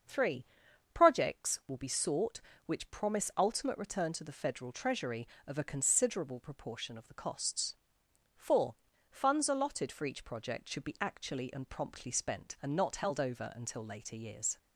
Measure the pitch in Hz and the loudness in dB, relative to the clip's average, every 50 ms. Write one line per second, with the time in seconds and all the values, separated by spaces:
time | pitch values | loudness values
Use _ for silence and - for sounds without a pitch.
0 | _ - - 285 254 190 139 123 - _ - _ - - - _ _ _ _ - | _ -4 0 2 2 2 2 -2 -8 _ -20 _ -20 -20 -20 _ _ _ _ 10
1 | 339 330 262 - 139 - - _ - - - - _ - 135 123 135 131 - - | 10 10 10 8 2 2 0 _ -4 -4 -4 -4 _ -8 -6 -6 -4 -2 -2 0
2 | - 175 143 147 143 - - - - - - - _ - 160 - - _ - - | 0 2 2 2 2 0 -2 -10 -16 -16 -20 -16 _ -4 -4 -4 -4 _ -6 -2
3 | - 208 214 208 196 - - - 185 214 - - - 269 - - 196 - - 196 | 0 0 2 0 0 0 4 4 4 4 4 0 -2 -2 -2 -2 -6 -4 -2 0
4 | 170 160 165 - 156 143 139 - - 139 123 - 127 123 - - - 254 262 - | 0 0 -2 -4 -8 -10 -8 -2 -2 -2 -2 -4 -10 -10 -10 -4 -2 -2 -2 0
5 | - 127 117 113 117 - - - - - 143 147 147 - - 139 127 - - - | -2 -4 -4 -4 -6 -10 -16 -18 -12 -6 -4 -4 -4 -2 -2 0 4 4 6 6
6 | 247 233 - 196 156 139 127 123 - - 139 - - 127 113 - - - 117 113 | 4 4 2 -2 -4 -4 -6 -10 -10 -12 -14 -10 -8 -10 -8 -8 -8 -10 -10 -14
7 | 113 - - - - - - - - - - - - - - _ _ _ _ _ | -14 -16 -18 -8 -6 -6 -6 -2 -4 -2 -2 -2 -4 -4 -8 _ _ _ _ _
8 | _ _ _ _ _ _ _ - - - 311 226 135 127 - _ _ _ _ _ | _ _ _ _ _ _ _ -18 2 4 6 6 6 2 -2 _ _ _ _ _
9 | _ _ - - - 269 285 311 285 - 277 269 269 277 - - 143 123 - - | _ _ -6 2 4 4 4 4 4 2 2 2 2 -2 0 -4 -4 -4 -2 -4
10 | 151 139 120 - - - 120 113 - - 113 - - - - 147 - 147 - - | -4 -4 -4 -6 -10 -8 -8 -6 -4 -4 -4 -4 -6 -8 -8 -6 -6 -6 -2 -2
11 | 208 196 - - - - 147 131 127 127 - 135 131 _ - - 147 - - - | -2 -2 -2 -6 -8 -6 -4 -4 -4 -4 -6 -8 -10 _ -4 -6 -6 -6 -6 -10
12 | - 123 - - - - 113 - - - - - - 139 143 175 190 - - - | -10 -4 -4 -2 -2 -2 -4 -4 -8 -16 -14 -8 -4 -2 2 2 2 0 0 -2
13 | - 202 143 156 139 127 123 - 110 110 101 117 120 - - 123 110 107 104 104 | -2 0 0 0 0 -2 -2 -4 -8 -8 -8 -8 -8 -6 -6 -8 -8 -8 -10 -10
14 | - - 117 113 113 110 101 107 - - - - _ _ _ | -10 -10 -10 -8 -8 -10 -8 -4 -4 -4 -4 -4 _ _ _